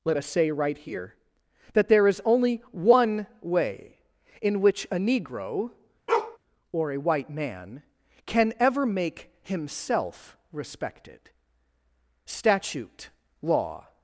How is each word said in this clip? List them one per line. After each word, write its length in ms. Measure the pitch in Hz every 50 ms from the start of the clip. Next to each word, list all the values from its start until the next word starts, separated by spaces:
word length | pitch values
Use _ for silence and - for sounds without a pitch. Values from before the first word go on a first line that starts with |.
| _
Let 140 | 160 156
us 120 | 143 135
say 240 | - - 175 160 156
right 260 | 151 139 147 147 147
here 380 | 139 - 135 110 92 90 92 _ _ _ _ _ _ _ _ _ _ _ - _
that 160 | 214 202 -
there 180 | 214 214 202
is 140 | 202 185 - -
only 360 | 220 233 254 247 247 240 226 - -
one 560 | - 185 165 220 247 254 240 220 214 214 202 - _ _
way 560 | - 170 175 175 147 107 98 - - - _ _ _ _ _ _ _ _ _ -
in 200 | - 202 208 196
which 260 | 190 202 190 - - -
a 60 | 196
Negro, 760 | 180 190 220 262 240 160 123 127 107 95 101 127 175 226 240 - _ _ _ _ _ _ - 453 - - - - _ _ _ _ _ _ _
or 200 | - 165 160 147
a 80 | 139 139
white 300 | 143 165 160 147 127 -
man, 520 | 147 156 151 127 98 92 90 92 113 147 _ _ _ _ _ _ _ _ _
can 280 | - - 233 226 220 220 -
ever 260 | 240 269 247 277 277
make 460 | 233 196 190 180 165 - - - _ _
himself 1000 | _ _ - 190 170 151 143 - - - - 247 185 107 87 - - - - - _ _ _
respected. 680 | - 147 139 - - - 156 123 - - - - 65 - _ - _ _ _ _ _ _ _ _ _ _ _ _ _ _ _ _ _ _ _
Statute 840 | - - - - 220 196 190 - - - 143 107 - _ - - - _ _ _ _ _ _
law 460 | - 160 165 127 95 80 78 80 - _ _ _